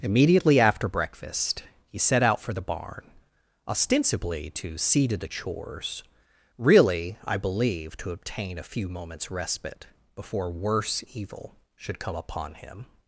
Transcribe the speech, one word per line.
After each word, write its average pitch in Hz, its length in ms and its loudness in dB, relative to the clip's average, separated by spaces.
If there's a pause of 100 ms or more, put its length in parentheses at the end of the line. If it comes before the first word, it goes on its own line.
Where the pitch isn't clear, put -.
Immediately 143 560 6
after 107 300 4
breakfast, - 720 -4 (260)
he 104 120 -10
set 123 240 4
out 110 180 4
for - 120 -6
the 95 80 -6
barn, 85 440 -8 (640)
ostensibly 87 840 0
to 80 260 -10
"see 139 320 2
to 113 80 0
the 95 120 -8
chores;" - 760 -10 (540)
really, 107 680 6
I 98 140 -2
believe, 95 600 -2
to - 120 -8
obtain 90 480 -8
a - 140 -12
few 98 180 -4
moments' 85 400 -10
respite, - 560 -8 (300)
before 98 340 -4
worse 104 640 -2
evil - 440 -10 (180)
should - 240 -10
come 85 160 -6
upon 76 400 -8
him. 92 320 -14 (200)